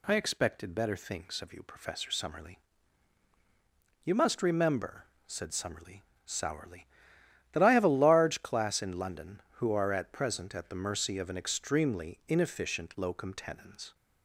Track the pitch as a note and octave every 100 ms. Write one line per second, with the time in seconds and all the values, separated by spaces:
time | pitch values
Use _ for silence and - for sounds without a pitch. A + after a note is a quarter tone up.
0 | - G#3 - - A#2+ - G2 F2+ A2+ F#2+
1 | - F#2 F#2 - - - - - - -
2 | - - F2 D#2 D#2+ F#2 _ _ _ _
3 | _ _ _ _ _ _ _ _ _ _
4 | - G3+ A3 - F3+ E3 E3 C3 - -
5 | - _ _ - E2+ - F2 D#2+ E2 G2+
6 | _ _ - - E2 D#2 D#2+ F2 - _
7 | - - _ _ _ D#3 G3+ B3 G3 C3+
8 | D3 E3 E3 - - A#2 G#2+ - G2 F2+
9 | F#2 E2 D#2+ G2+ _ - A#2 G#2 G2 G2
10 | E2+ - C3 - F#2 F#2+ - F#2 G2 G2+
11 | - F#2+ F#2 F#2 - - - C#3+ D3+ G2
12 | D#2+ - - D#3+ E3+ - E2+ - E2 -
13 | F#2 E2+ F#2+ - - D2+ - - - _
14 | _ _